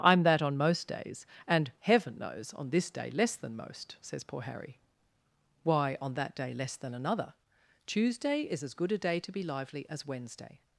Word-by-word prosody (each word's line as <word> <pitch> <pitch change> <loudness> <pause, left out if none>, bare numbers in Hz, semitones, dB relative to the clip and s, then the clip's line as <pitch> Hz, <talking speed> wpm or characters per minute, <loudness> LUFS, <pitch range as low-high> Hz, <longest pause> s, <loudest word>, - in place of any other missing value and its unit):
"I'm 180 0 +10
that 160 -2 +8
on 140 -1 +1
most 165 +4 +3
days - - -8 0.2
and, 155 -6 +4
Heaven 200 - +5
knows, 110 - -8
on 140 -3 -8
this 175 +1 +3
day - - -7
less 230 +2 +3
than 115 - -9
most," 115 - -11
says - - -8
poor - - -8
Harry. - - -10 0.8
"Why 145 -4 +3
on 135 -1 -5
that 135 0 -3
day 130 -3 -4
less 135 +2 -4
than 130 -3 -8
another? 160 - -2 0.5
Tuesday 245 +7 +2
is 160 - -4
as 130 -5 -7
good 175 +4 -1
a 215 - +3
day 175 -3 +1
to 195 - -9
be 195 -1 -4
lively 135 -2 -6
as 150 -2 -7
Wednesday. 125 -5 -10
155 Hz, 195 wpm, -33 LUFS, 135-180 Hz, 0.8 s, I'm